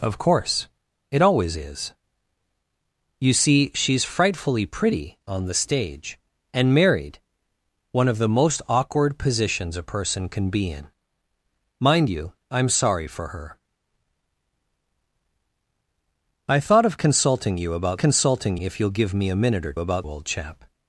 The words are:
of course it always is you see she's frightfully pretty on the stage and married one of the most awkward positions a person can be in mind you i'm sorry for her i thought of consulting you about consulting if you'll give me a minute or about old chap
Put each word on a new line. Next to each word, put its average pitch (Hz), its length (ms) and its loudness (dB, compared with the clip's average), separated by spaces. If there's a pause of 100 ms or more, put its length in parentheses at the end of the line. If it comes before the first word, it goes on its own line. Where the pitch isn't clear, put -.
of 110 160 -4
course - 500 0 (440)
it 139 100 2
always 117 340 2
is 73 380 -10 (1300)
you 131 140 2
see 143 420 4
she's - 420 -2
frightfully 147 480 0
pretty 104 600 -2
on 95 180 -4
the 90 80 -4
stage 90 680 -4 (340)
and 127 200 2
married 139 460 2 (720)
one 127 160 2
of 117 100 0
the 113 120 2
most 135 380 2
awkward 143 520 0
positions 104 580 -2
a 87 60 -8
person 95 440 -4
can 98 220 -2
be 95 220 -2
in 73 160 -12 (920)
mind 147 300 2
you 85 240 -6 (160)
i'm 127 200 0
sorry 98 360 0
for 78 220 -10
her 76 300 -12 (3000)
i 143 120 2
thought 220 260 6
of 185 120 0
consulting 131 600 2
you 85 160 -4
about 90 280 -2
consulting 131 640 2
if 92 200 -6
you'll 101 180 0
give 101 160 0
me 98 160 0
a 92 60 0
minute 104 280 2
or 76 140 -8
about 87 280 -2
old 76 180 -10
chap 80 380 -8 (260)